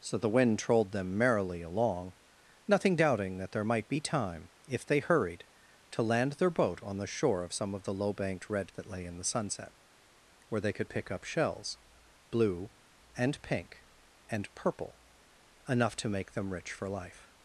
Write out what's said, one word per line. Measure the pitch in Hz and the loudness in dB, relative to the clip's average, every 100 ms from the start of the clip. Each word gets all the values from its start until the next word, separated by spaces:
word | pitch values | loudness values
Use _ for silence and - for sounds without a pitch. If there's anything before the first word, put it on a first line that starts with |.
So | - 110 | -4 0
the | 110 | 4
wind | 120 123 107 | 6 6 4
trolled | - 117 98 | 4 4 4
them | 104 92 | -2 -2
merrily | 98 123 107 92 87 | 2 4 4 0 -4
along, | 85 92 117 90 90 - - - - - - | -4 0 0 0 -8 -14 -20 -20 -20 -14 2
nothing | 202 202 | 4 4
doubting | 165 156 113 95 92 | 4 4 4 0 -4
that | 95 | -4
there | 110 | -2
might | 107 113 - | 0 0 0
be | 139 | -4
time, | - 151 98 82 85 - - | -2 -2 -2 -6 -14 -20 -6
if | 123 | -6
they | - 147 | 0 0
hurried, | - 165 90 87 - - - - - | 4 2 2 -4 -16 -20 -20 -20 -8
to | - | -2
land | 113 113 135 | 2 2 2
their | 139 185 | 2 0
boat | 170 123 85 | 4 0 0
on | 107 98 | -6 -4
the | |
shore | 101 - 143 92 | -4 0 2 2
of | 87 | -2
some | - 101 | -4 -4
of | 98 | -4
the | - | -4
low | 98 101 | -2 -2
banked | 101 98 92 - | 0 -4 -4 -4
red | 101 95 | -4 -4
that | - 95 | -10 -10
lay | 92 87 | -10 -8
in | 87 | -6
the | 90 | -4
sunset, | 123 104 - 107 - - - _ - _ - - | -4 -4 -8 -12 -18 -20 -20 _ -20 _ -20 -6
where | 110 | -2
they | 104 | 0
could | - 110 | -2 -4
pick | - - | -4 -4
up | 95 | -8
shells, | - - 127 90 - - - - - - - | -4 0 0 -2 -10 -12 -18 -20 -20 -20 -4
blue | 117 110 87 101 - - - - - | 2 4 2 -8 -14 -20 -20 -14 0
and | 123 147 | 0 0
pink | - 117 - - - - - - - | -2 -4 -4 -18 -20 -20 -20 -20 -6
and | 110 98 - | -4 -4 -2
purple, | 180 - - - - - - - - - - | -2 -2 -12 -12 -20 -20 -20 -20 -20 -16 -2
enough | 123 117 - | 2 2 0
to | 117 | -2
make | 98 92 | -2 -4
them | - 98 | -6 -4
rich | 90 - | -6 -8
for | - 98 | -10 -6
life. | 98 90 - - - | -6 -8 -16 -20 -20